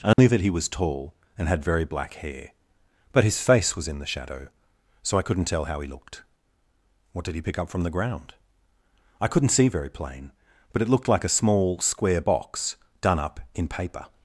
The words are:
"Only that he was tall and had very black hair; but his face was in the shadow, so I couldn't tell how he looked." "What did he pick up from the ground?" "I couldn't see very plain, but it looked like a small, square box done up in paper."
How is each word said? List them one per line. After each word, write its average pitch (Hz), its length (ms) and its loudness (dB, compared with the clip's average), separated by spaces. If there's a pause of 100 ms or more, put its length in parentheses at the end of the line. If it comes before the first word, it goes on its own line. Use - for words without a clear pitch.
"Only 113 220 8
that 120 160 4
he 101 80 2
was 85 180 -2
tall 71 480 -4 (220)
and 85 100 -2
had 82 160 0
very 82 220 0
black 73 300 -6
hair; 69 380 -12 (600)
but 120 140 4
his - 160 0
face - 340 4
was 76 120 -8
in 73 120 -8
the 73 60 -10
shadow, 67 420 -10 (540)
so - 160 0
I 92 40 2
couldn't 90 280 0
tell 78 160 -2
how 73 160 -6
he 71 60 -8
looked." - 360 -16 (920)
"What 90 120 -8
did 87 100 -6
he 80 80 -6
pick 90 160 -4
up 87 100 -4
from 92 140 -4
the 85 140 -2
ground?" 104 380 -6 (840)
"I 110 60 0
couldn't 143 300 2
see 131 100 6
very 73 240 -2
plain, 67 400 -12 (420)
but 98 100 0
it 113 60 0
looked 127 200 2
like 101 160 4
a 92 140 0
small, 95 420 2
square 92 400 2
box - 580 -2 (240)
done 90 200 2
up 73 200 -8 (140)
in 85 160 -2
paper." - 380 -8 (160)